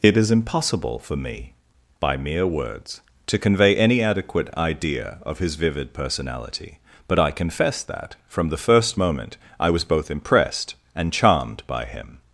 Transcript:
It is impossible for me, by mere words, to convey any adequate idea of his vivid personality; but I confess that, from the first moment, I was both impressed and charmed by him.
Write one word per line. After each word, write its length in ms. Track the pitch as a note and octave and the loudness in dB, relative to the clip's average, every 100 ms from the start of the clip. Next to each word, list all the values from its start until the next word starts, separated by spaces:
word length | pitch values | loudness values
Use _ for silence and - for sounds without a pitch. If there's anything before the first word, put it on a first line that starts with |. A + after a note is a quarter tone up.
It 140 | G#2+ A2 | 6 6
is 140 | A2 | 4
impossible 720 | A2+ A2+ E3 - F#2+ A#1 A#1 | 2 2 -2 -2 -4 -4 -8
for 120 | - | -6
me, 380 | C#2+ B1+ A1 A#1+ _ _ _ _ _ | -6 -6 -10 -14 _ _ _ _ _
by 180 | D2 C2+ | -2 -2
mere 300 | C#2 E2 F#2 | -4 -2 -2
words, 540 | D2+ A#1 G#1+ - - _ _ - | -2 -6 -10 -14 -18 _ _ -6
to 100 | G#2+ | 0
convey 380 | G#2+ G2 G2+ | 2 6 6
any 260 | - A2 B2 | 6 4 4
adequate 480 | A2 G2 - F2 D#2 - | 0 -2 -2 -4 -2 -2
idea 640 | E2 D2+ D#2+ C2 - - | -2 -2 -2 -4 -8 -10
of 160 | - D2+ | -10 -4
his 160 | F2+ | -4
vivid 400 | D2+ E2 C#2+ C2+ | 0 -2 -2 -8
personality; 880 | - C2+ - C2 B1 A1+ - - - _ - - | -8 -6 -6 -6 -8 -10 -12 -14 -20 _ -20 0
but 120 | E2+ | 2
I 100 | D2+ | 2
confess 540 | - E2+ - D#3 - | 0 -6 0 0 0
that, 320 | - - - - _ | -10 -12 -12 -18 _
from 220 | - E2+ | -4 -2
the 140 | D#2+ | -2
first 340 | - A#2 A2+ - | 4 4 4 0
moment, 400 | F2+ C#2 G#1 - - - | 0 -2 -8 -16 -20 -2
I 100 | E2+ | 0
was 140 | E2+ | 0
both 260 | - D#2+ D2+ | 2 0 0
impressed 680 | D2 - B2 - - - - _ E2+ | -8 2 2 2 -4 -10 -14 _ -6
and 160 | E2+ | -4
charmed 520 | - A2+ D#2 A#1+ A1 - | 4 4 4 0 -12 -8
by 160 | A#1+ | -6
him. 360 | A#1 A1 - - _ | -6 -12 -14 -20 _